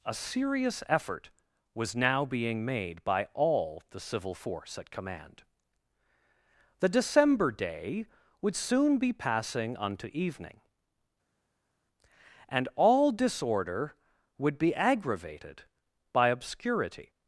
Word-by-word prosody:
A - - -5
serious 260 -2 -1
effort 160 0 -1 0.5
was 115 0 -4
now 130 +3 +3
being 115 -4 -2
made 95 -10 -4
by - - 0
all - - +1
the - - -13
civil 95 0 -6
force - - -9
at - - -13
command. - - -11 1.4
The 185 - +5
December 275 +6 +5
day 430 - -6 0.3
would 205 +2 -1
soon 280 +3 +3
be 255 -1 +1
passing 115 - -2
unto 100 -3 -5
evening, 170 -1 -6 1.9
and 130 0 -1
all 265 +8 +7
disorder 145 - -1 0.4
would 145 +1 0
be 165 +2 +2
aggravated 140 - -1 0.5
by 125 -1 +6
obscurity. 175 - -3
145 Hz, 110 wpm, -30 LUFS, -, 1.9 s, all